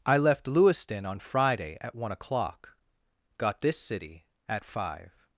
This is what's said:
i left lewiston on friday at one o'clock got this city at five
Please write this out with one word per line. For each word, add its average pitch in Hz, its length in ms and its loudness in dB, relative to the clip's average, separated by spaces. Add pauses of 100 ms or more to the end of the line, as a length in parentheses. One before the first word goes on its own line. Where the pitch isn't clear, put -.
i 139 120 6
left 143 300 2
lewiston 139 580 4
on 95 140 -6
friday 113 600 -2
at 117 160 -10
one 117 180 -8
o'clock - 640 -6 (600)
got 107 240 -2
this 156 160 0
city 82 500 -8 (200)
at 107 160 -6
five 85 560 -10 (180)